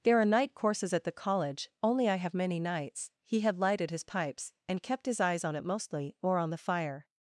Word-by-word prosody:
There 235 0 +8
are 220 - +6
night 245 +6 +4
courses 210 -3 0
at 175 - +2
the 170 - -2
college, 170 -8 -2
only 235 +1 +4
I 195 - +4
have 180 -2 -3
many 185 -2 0
nights." 165 -4 -4
He 225 -1 0
had 215 -4 +2
lighted 190 -3 +2
his 165 -1 -4
pipes, 165 -9 -4
and 185 0 -2
kept 260 +4 -3
his 245 -5 0
eyes 175 -2 +3
on 160 -2 -1
it 145 - -5
mostly, 170 -6 -4
or 185 0 +3
on 165 -2 +1
the 165 - -4
fire. 155 -5 -3
185 Hz, 230 wpm, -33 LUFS, 165-210 Hz, -, There